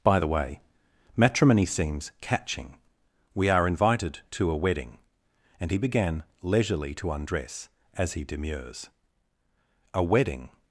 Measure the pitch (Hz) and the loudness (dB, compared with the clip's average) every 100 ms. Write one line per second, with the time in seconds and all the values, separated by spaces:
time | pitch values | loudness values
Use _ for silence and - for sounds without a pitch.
0 | 107 98 80 78 67 71 _ _ _ _ | 6 4 2 0 -2 -8 _ _ _ _
1 | _ - 120 - 143 107 92 - 78 76 | _ 2 2 6 6 6 2 0 -2 -4
2 | - _ - 127 - - 73 - _ _ | -10 _ -4 -4 -4 -12 -12 -20 _ _
3 | _ _ _ 98 98 92 87 82 104 117 | _ _ _ -2 2 4 2 4 2 2
4 | 82 - _ - 90 78 90 76 62 - | -2 -8 _ -2 0 2 0 0 -6 -18
5 | _ _ _ _ _ _ 87 98 127 127 | _ _ _ _ _ _ -4 -2 0 0
6 | 90 80 - _ 90 107 104 85 71 71 | 0 -2 -8 _ 0 0 2 -2 -4 -6
7 | 90 73 73 85 62 - - _ _ - | -6 -6 -4 -6 -6 -14 -18 _ _ -6
8 | 87 82 73 73 78 71 62 - - _ | -4 -4 -8 -6 -6 -6 -10 -16 -20 _
9 | _ _ _ _ _ _ _ _ _ 95 | _ _ _ _ _ _ _ _ _ -2
10 | 87 113 139 65 64 _ _ | 2 2 2 -4 -12 _ _